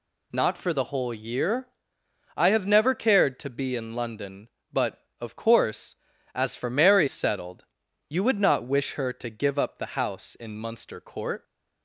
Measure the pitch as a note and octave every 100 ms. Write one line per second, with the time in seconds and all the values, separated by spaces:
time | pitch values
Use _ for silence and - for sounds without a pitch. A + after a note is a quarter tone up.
0 | _ _ _ B2+ D3+ F3+ F#3 C#3 B2 C#3
1 | B2 A2+ A2 B2 E3 B3 C4 _ _ _
2 | _ _ _ - F3 G#3+ F#3+ G#3 A3 B3+
3 | A3+ G3+ C#3+ C3 C#3 A#2+ C3 B2 A2+ A#2
4 | A#2 G#2+ G2 F#2+ A2+ _ _ C3+ A#2+ -
5 | _ _ A#2+ - - A#3 A2+ G#2 - -
6 | _ _ _ - C3 - B2 C3 F3 G3+
7 | D3 - B2 G2+ F2+ F#2+ _ _ _ _
8 | _ D#3+ G#3+ G#3 G3 C#3+ B2 C#3 - -
9 | C3 - A#2+ A2 C#3+ C#3 B2+ _ A2 -
10 | A#2 F#2+ - - A2+ G#2+ A2+ A2+ - F#2
11 | - - A2 G3+ _ _ _ _